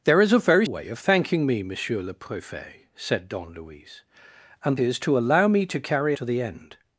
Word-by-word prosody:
"There 155 +6 +6
is 210 +2 +4
a 245 - +7
very 185 0 +5
way - - -9
of 115 - -10
thanking 175 -5 +2
me, 120 -6 -1
Monsieur 95 0 -5
le 95 +1 -9
Préfet," - - -13
said 90 - -4
Don 85 -3 -10
Luis, 80 -3 -19 0.6
"and 140 -2 0
is 125 -1 -1
to 145 -6 +1
allow 155 - +4
me 200 -1 +3
to 170 -5 -5
carry 145 0 -1
to 135 - -7
the 120 0 -2
end." 115 -4 -10
135 Hz, 205 wpm, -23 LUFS, 110-175 Hz, 0.6 s, a